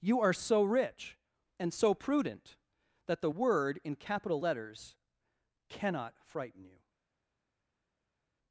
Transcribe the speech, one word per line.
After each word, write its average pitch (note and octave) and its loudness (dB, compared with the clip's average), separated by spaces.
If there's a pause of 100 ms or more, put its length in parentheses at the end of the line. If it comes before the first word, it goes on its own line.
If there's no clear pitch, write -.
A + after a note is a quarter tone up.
You A3+ 2
are G3+ 4
so G#3+ 2
rich, G3+ -2 (400)
and F3 -2
so G#3 4
prudent, G3 -2 (500)
that E3+ -4
the D#3+ 0
word D#3 0
in D3 -4
capital F#3 -4
letters A#2 -4 (720)
cannot D3 -6
frighten A2+ -10
you. F2+ -20 (1700)